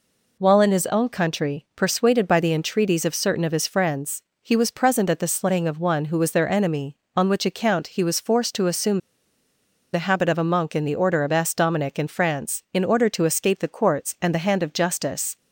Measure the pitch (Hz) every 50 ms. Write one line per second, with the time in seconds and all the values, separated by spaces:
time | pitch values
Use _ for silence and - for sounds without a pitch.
0 | _ _ _ _ _ _ _ _ 185 190 196 208 208 208 196 185 - - - 214
1 | 247 247 - - 175 165 160 - 160 143 143 147 _ _ _ - 190 180 - -
2 | - 233 247 233 202 - 180 170 170 165 160 156 160 - - 214 214 202 170 165
3 | - 170 - - - 202 175 - 170 160 160 156 - - - 196 185 165 143 139
4 | 143 - - - _ _ _ _ _ - 233 226 233 - _ - - 262 254 233
5 | 196 185 165 - 180 165 - - - 190 185 180 170 165 151 156 170 180 165 147
6 | 151 151 170 160 165 156 - 170 160 - 185 208 202 170 156 143 139 143 - _
7 | _ _ _ 185 185 190 196 190 - 185 - - - 226 196 165 160 - - -
8 | 180 170 165 - _ - 220 240 240 - - - 190 175 170 - - 214 202 190
9 | _ _ _ _ _ _ _ _ _ _ _ _ _ _ _ _ _ _ - 170
10 | 165 185 190 175 175 165 160 170 165 165 175 180 165 156 - 156 151 143 147 -
11 | 180 185 175 156 147 143 160 165 165 - - - 170 165 170 156 143 139 _ -
12 | 151 156 - - 180 165 147 139 151 - - - _ _ - 185 185 175 220 233
13 | 240 214 - - 165 160 - - - 196 196 _ - 156 - - 226 190 151 139
14 | - - - _ - 170 165 165 160 208 196 190 180 151 _ - 170 175 - -
15 | - 139 - - - - - _ _ _